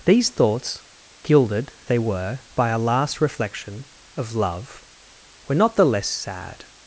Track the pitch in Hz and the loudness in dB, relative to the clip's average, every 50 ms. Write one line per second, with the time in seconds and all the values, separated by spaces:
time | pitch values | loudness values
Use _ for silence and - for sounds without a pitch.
0 | - 170 208 240 233 - - - 135 107 110 127 - - - - - - - - | 6 4 4 4 4 0 2 2 2 2 2 -2 -4 -10 -12 -12 -16 -20 -20 -20
1 | - - - - - - 147 147 127 101 104 104 135 - - - - - 123 120 | -20 -20 -20 -14 0 4 6 6 6 4 0 -4 -4 -6 -16 -20 -4 0 0 0
2 | 113 113 98 92 92 95 120 135 - - - - 120 117 113 113 113 117 117 127 | 0 0 -2 -2 -4 -6 -6 -8 -12 -6 -2 0 0 0 0 0 0 0 0 0
3 | 143 143 - - 156 143 - - 113 101 - - - - 101 110 135 - - - | 0 -2 0 -2 -2 -2 0 -4 -6 -6 -6 -12 -14 -12 -14 -14 -16 -18 -20 -20
4 | - - - - 123 113 113 113 104 90 85 90 123 - - - - - - - | -20 -14 -10 -8 -8 -4 -2 -2 -2 -2 -2 -6 -10 -14 -18 -20 -20 -20 -20 -20
5 | - - - - - - - - - - 139 160 214 226 - - 185 143 110 101 | -20 -20 -20 -20 -20 -20 -20 -20 -6 -2 2 2 2 2 4 4 4 4 4 0
6 | - - - - - - 95 90 90 87 85 - - - - - - | -2 -4 -8 -8 -8 -10 -10 -10 -12 -14 -14 -16 -20 -20 -20 -20 -20